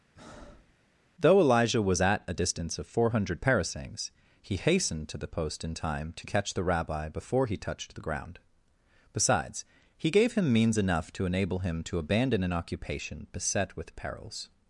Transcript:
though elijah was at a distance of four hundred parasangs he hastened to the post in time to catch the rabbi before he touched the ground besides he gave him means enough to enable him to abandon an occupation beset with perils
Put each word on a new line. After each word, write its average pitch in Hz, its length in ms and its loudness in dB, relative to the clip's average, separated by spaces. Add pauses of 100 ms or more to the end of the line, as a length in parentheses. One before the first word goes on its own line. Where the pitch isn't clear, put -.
(1200)
though 185 200 8
elijah 117 420 6
was 92 180 4
at 95 280 4
a 92 60 -4
distance 85 440 -4
of 82 80 -8
four 117 240 2
hundred 98 320 0
parasangs - 680 -2 (320)
he 92 160 -4
hastened 151 500 0
to 76 100 -10
the 71 100 -6
post - 360 -4
in 82 100 -6
time 80 380 -4
to - 140 -16
catch - 260 -2
the 95 120 -2
rabbi 80 440 0
before 123 380 -2
he 104 100 -2
touched - 380 -10
the - 80 -14
ground 78 360 -6 (760)
besides 85 500 0 (320)
he - 140 -2
gave 226 240 4
him 170 180 2
means 113 240 6
enough 92 380 2
to 98 100 -4
enable 92 360 0
him 85 240 -2
to - 140 -4
abandon 101 460 0
an 90 80 0
occupation 85 800 -6
beset - 460 -2
with - 180 -12
perils - 540 -10 (200)